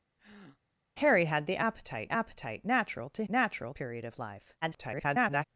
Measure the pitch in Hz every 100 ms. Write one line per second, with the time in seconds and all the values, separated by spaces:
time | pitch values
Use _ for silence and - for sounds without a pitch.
0 | _ _ 208 208 175 139 _ _ _ -
1 | 294 208 165 151 151 185 226 - - 117
2 | 107 226 220 - 123 110 196 254 208 -
3 | 120 - 214 233 226 - 117 139 131 117
4 | 113 - 110 101 - _ 165 160 123 127
5 | 147 143 226 143 151